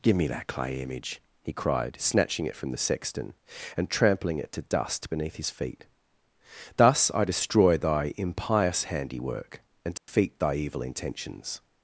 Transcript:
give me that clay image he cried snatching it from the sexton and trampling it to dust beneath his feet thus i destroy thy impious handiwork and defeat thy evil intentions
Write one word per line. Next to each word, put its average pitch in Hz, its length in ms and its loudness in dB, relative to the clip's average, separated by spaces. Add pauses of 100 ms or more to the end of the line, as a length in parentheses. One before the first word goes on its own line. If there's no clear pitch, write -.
give 110 140 6
me 85 120 2
that 62 200 -6
clay 65 340 -6
image 65 400 -8 (220)
he - 100 -6
cried 65 460 -2
snatching - 480 2
it - 80 -6
from 67 160 -6
the 62 60 -4
sexton - 580 -4 (420)
and 90 120 -2
trampling 92 500 2
it - 140 -8
to - 80 -6
dust - 500 -4
beneath 78 260 -4
his - 140 -6
feet - 380 -8 (880)
thus 127 360 6
i - 120 2
destroy 92 520 4
thy 76 380 0
impious 92 680 0
handiwork 65 760 -6 (220)
and 85 100 -4
defeat - 460 0
thy 73 160 0
evil 73 260 -4
intentions - 800 -8 (220)